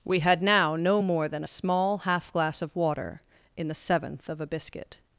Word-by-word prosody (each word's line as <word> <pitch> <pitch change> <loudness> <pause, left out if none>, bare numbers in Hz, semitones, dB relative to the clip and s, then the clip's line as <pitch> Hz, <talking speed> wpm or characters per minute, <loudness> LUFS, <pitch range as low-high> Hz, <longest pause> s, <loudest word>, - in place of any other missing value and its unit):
We 185 0 +1
had 180 +1 +4
now 195 -6 +5
no 185 +5 +3
more 170 -6 +1
than 150 0 -7
a - - -8
small 190 +2 0
half 180 -2 -1
glass 160 -2 -1
of 160 -3 -7
water, 160 -1 -2 0.4
in 165 - -5
the 155 - -5
seventh 165 -3 -2
of 155 - -7
a 155 - -6
biscuit. 160 +1 -9
170 Hz, 210 wpm, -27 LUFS, 155-185 Hz, 0.4 s, now